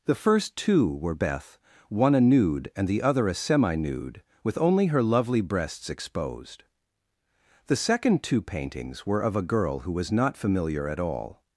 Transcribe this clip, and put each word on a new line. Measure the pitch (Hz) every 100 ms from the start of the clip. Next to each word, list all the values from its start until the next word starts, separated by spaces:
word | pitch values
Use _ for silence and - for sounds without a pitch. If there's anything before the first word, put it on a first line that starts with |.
The | -
first | 139 220 214 -
two | - - 190 95
were | 71 85
Beth, | 78 85 69 - - _ _ _
one | 104 131
a | 139
nude | 123 135 90 71 - -
and | 95
the | 107
other | 131 131 101
a |
semi | 85 - 151 101
nude, | 80 78 64 65 - _ _
with | 110 -
only | 165 190 190
her | 147
lovely | 113 120 120 120
breasts | 90 95 78 - -
exposed. | 73 - - 71 58 64 - _ _ _ _ _ _ _ _ _ _ -
The | 135
second | - 240 262 175
two | - 123
paintings | - 87 69 64 62 64 -
were | 104
of | 107 101
a |
girl | 87 113 85 69
who | 71
was | 85 90
not | 107 131 -
familiar | 104 95 80 76 71
at | 76
all. | 87 64 55 - _